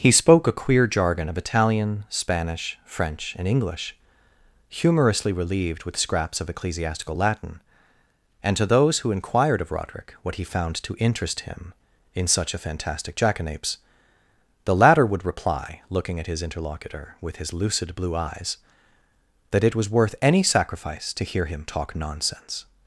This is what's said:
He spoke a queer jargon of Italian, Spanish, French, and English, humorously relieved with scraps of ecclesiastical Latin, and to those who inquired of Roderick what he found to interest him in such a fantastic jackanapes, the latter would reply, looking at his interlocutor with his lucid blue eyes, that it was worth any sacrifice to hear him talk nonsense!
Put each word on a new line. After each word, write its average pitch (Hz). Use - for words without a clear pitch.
He -
spoke -
a -
queer 127
jargon 87
of 85
Italian, 107
Spanish, 82
French, -
and 90
English, 98
humorously 143
relieved 87
with 87
scraps -
of 82
ecclesiastical 80
Latin, 85
and 98
to 107
those 139
who 117
inquired 117
of 82
Roderick -
what 90
he 92
found 85
to 95
interest 113
him -
in 90
such -
a 87
fantastic 78
jackanapes, 87
the 98
latter 135
would 95
reply, -
looking 90
at 80
his 82
interlocutor 78
with 82
his -
lucid 87
blue 90
eyes, 82
that 104
it 110
was 107
worth 110
any 175
sacrifice -
to -
hear 90
him 76
talk -
nonsense! -